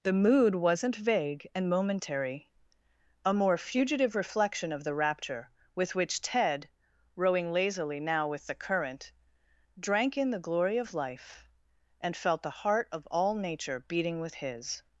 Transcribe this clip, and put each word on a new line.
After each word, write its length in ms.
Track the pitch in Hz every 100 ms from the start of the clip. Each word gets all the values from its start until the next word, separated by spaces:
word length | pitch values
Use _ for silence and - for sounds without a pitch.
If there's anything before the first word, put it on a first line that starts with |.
The 100 | 190
mood 420 | 190 202 277 226
wasn't 400 | 185 170 170 247
vague 520 | 220 214 214 147 143 -
and 160 | 185 185
momentary 800 | 180 196 196 - 139 131 135 _ _ _ _ _ _ _ _
a 120 | 190
more 200 | 202 196
fugitive 600 | 170 - 254 262 285 254
reflection 560 | 208 - 214 208 - 170
of 120 | 147
the 120 | 147
rapture 560 | 147 151 151 - 123 120 _ _
with 180 | - 185
which 280 | 185 175 -
Ted, 460 | - 247 190 143 - _ _ _ _
rowing 360 | - 185 180 170
lazily 480 | 175 190 185 151 143
now 280 | 156 160 151
with 200 | 147 -
the 80 |
current, 560 | 139 - 190 139 135 - _ _ _ _ _ _ -
drank 380 | 190 208 262 277
in 140 | 269
the 80 | 208
glory 400 | 165 170 185 233
of 160 | 220
life, 520 | 175 131 127 - - - _ _ _ _ _
and 160 | 175 170
felt 240 | 185 160
the 80 | 151
heart 380 | - 208 214 -
of 160 | 165 -
all 240 | 165 190
nature 460 | 214 185 160 - 127
beating 380 | - 170 165 165
with 140 | 165
his. 480 | - 139 117 120 - _ _